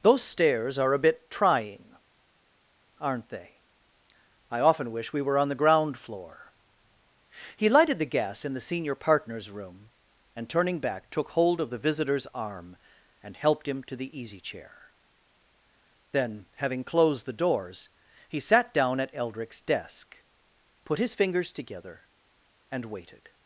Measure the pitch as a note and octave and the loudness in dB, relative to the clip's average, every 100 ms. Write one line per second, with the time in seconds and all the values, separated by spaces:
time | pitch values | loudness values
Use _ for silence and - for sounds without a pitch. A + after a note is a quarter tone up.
0 | G3+ C4 - - D#3+ A#2 B2 C3+ C3 C#3 | 6 4 2 2 2 2 -2 0 2 4
1 | D#3+ D#3+ _ - G3 C3+ G#2+ G2+ - - | 4 2 _ 2 4 4 0 -14 -20 -20
2 | _ _ _ _ _ _ _ _ _ _ | _ _ _ _ _ _ _ _ _ _
3 | D3 B2+ A2+ G2+ F2+ _ _ _ _ _ | -4 -4 -8 -14 -16 _ _ _ _ _
4 | _ - _ _ _ A#2+ D3 D#3 B2 A2+ | _ -20 _ _ _ 4 4 4 -2 -6
5 | A2+ D3 C#3 C#3 C#3+ C3+ D3+ D#3+ D#3 C3 | -4 -4 0 2 2 4 6 6 4 -6
6 | - G2+ E2+ - - _ _ _ _ _ | -12 -12 -14 -20 -20 _ _ _ _ _
7 | _ _ _ - - - G#3+ C4+ E4 G3 | _ _ _ -20 -20 0 4 6 6 0
8 | D3 C3+ G2+ G2+ C#3+ C3 - F3 D#3 C3+ | -2 -2 -2 -6 -6 -4 -4 -4 -4 -4
9 | - D3+ A2+ A2+ G#2 G#2 F#2+ F#2 G#2+ _ | 4 2 2 -10 -10 -12 -14 -16 -20 _
10 | _ _ _ - A#2 E3 F3+ F3 B2+ - | _ _ _ -12 -2 0 0 -2 -4 -6
11 | _ - C#3+ - E3+ E3+ C3 A#2 D3 D3+ | _ -6 -2 2 2 2 -4 -2 -2 0
12 | C#3 C#3 - B2+ G#2+ F#2+ F2 F2+ _ _ | 0 -2 -4 -8 -8 -10 -16 -20 _ _
13 | _ _ G#2 F#2+ D3+ D3+ - C3+ B2+ B2 | _ _ -18 0 0 2 -2 -8 -8 -12
14 | C3 C#3 A2+ G2 - F#2 - - - _ | -10 -10 -10 -10 -12 -14 -18 -20 -20 _
15 | _ _ _ _ _ _ _ _ _ _ | _ _ _ _ _ _ _ _ _ _
16 | _ C#3+ A#2+ G#2 G2 - C#3 B2+ B2 E3 | _ -2 -2 -6 -16 -8 -6 -4 -2 4
17 | D#3 C3 - A2 F3 B2 F2+ F#2 - _ | 4 2 -6 -2 0 0 -4 -10 -12 _
18 | _ - _ D3+ - A3+ A#3 D3+ B2+ C3 | _ -20 _ 0 4 4 4 0 2 0
19 | C3+ C#3+ A#2+ A2 A2+ - - B2+ E2 - | -4 -4 -6 -6 -6 -6 -2 -2 -2 -10
20 | - - _ _ _ _ _ _ - D3+ | -10 -16 _ _ _ _ _ _ -6 -2
21 | A#3+ - G3 F3+ F3 - B2+ F#2+ F2+ E2 | -2 0 0 0 -2 -6 -10 -14 -14 -20
22 | _ _ _ _ _ _ _ C3 A2+ G#2 | _ _ _ _ _ _ _ -10 -8 -12
23 | F2 - - _ | -14 -20 -20 _